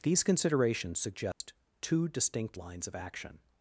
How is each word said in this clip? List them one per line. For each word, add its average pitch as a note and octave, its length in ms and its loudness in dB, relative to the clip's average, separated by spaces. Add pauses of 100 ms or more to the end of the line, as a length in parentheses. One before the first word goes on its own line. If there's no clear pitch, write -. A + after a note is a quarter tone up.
These F3 200 4
considerations C3 760 2
suggest - 540 -6 (260)
two E3 280 2
distinct A#2+ 520 -2
lines F2 320 -8
of F#2+ 80 -10
action. F2+ 440 -10 (220)